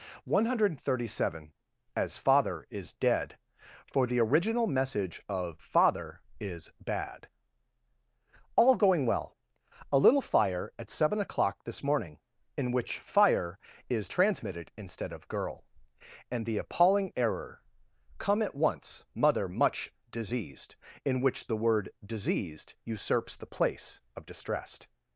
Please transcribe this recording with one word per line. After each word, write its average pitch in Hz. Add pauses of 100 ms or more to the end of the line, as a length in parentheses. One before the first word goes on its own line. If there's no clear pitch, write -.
(240)
One 175
hundred 214
thirty 120
seven 80 (420)
as' 95 (100)
father 107
is 98
dead,' 98 (480)
for 131
the 120
original 175
message 131
of' 90
father 90 (160)
is 90
bad'; 85 (1300)
'all 247
going 180
well: 95 (560)
a 143
little 240
fire 101
at -
seven 165
o'clock 110
this -
morning,' 131 (340)
in 123
which' 120 (120)
fire' 110 (300)
is 110
transmitted 107
instead 95
of' 82
girl'; 92 (680)
and 117
the 110
appalling 190
error' 92 (560)
Come 208
at -
once: 131 (100)
mother 117
much - (160)
diseased', 104 (300)
in 131
which 127
the 113
word' 110 (160)
diseased' 104 (100)
usurps 117
the -
place - (120)
of' -
distressed.' - (260)